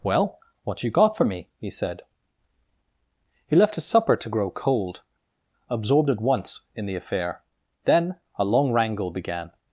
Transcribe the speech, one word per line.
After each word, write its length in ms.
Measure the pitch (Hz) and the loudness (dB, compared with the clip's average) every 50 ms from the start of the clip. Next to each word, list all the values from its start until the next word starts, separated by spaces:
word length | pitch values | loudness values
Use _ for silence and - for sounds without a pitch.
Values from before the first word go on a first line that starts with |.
| - | 0
"Well, 360 | 98 95 135 202 196 - _ _ _ _ _ _ | 2 2 2 0 0 -4 _ _ _ _ _ _
what 200 | - 98 - - | -8 -6 -4 -4
you 60 | 117 | 0
got 260 | 113 165 214 214 214 | 4 4 4 4 4
for 100 | - 160 | 0 0
me?" 240 | 110 95 90 85 _ _ | 0 0 -6 -12 _ _
he 140 | _ - 101 | _ -10 -8
said. 320 | - - 104 90 87 - - _ _ _ _ _ _ _ _ _ _ _ _ _ _ _ _ _ _ _ _ _ _ _ _ _ _ _ _ _ | -6 -4 -6 -6 -6 -10 -14 _ _ _ _ _ _ _ _ _ _ _ _ _ _ _ _ _ _ _ _ _ _ _ _ _ _ _ _ _
He 80 | 151 | 4
left 180 | 170 - - - | 4 4 4 0
his 120 | 160 - | -4 -2
supper 280 | - - 226 226 - 120 | 2 2 2 4 4 0
to 140 | - - 113 | 0 0 -4
grow 220 | 104 110 101 92 | -2 -2 -2 -2
cold, 520 | - - - 135 135 113 95 90 90 - _ _ _ _ _ _ _ _ _ _ _ _ _ _ | -4 -2 0 0 0 0 -2 -4 -8 -12 _ _ _ _ _ _ _ _ _ _ _ _ _ _
absorbed 420 | 123 117 107 107 139 151 156 143 | -6 -4 0 2 2 4 4 2
at 120 | 127 98 | -2 0
once 460 | 107 127 135 104 92 - - - _ _ _ | 0 0 0 0 0 -2 -4 -4 _ _ _
in 120 | 117 107 | -8 -6
the 100 | 98 95 | -6 -6
affair. 480 | 90 - - 101 95 87 87 - - _ _ _ _ _ _ _ _ _ | -6 -6 -4 -4 -4 -2 -4 -6 -8 _ _ _ _ _ _ _ _ _
Then 300 | 139 147 170 170 180 180 _ _ _ _ | 2 2 2 2 -2 -6 _ _ _ _
a 80 | - 101 | -2 0
long 260 | 101 110 131 143 135 | 2 2 2 2 2
wrangle 400 | 117 117 113 110 107 101 98 90 | 2 2 0 0 -2 -4 -4 -4
began. 400 | 87 95 87 - 87 87 85 90 _ _ _ _ | -4 -6 -6 -6 -6 -6 -8 -10 _ _ _ _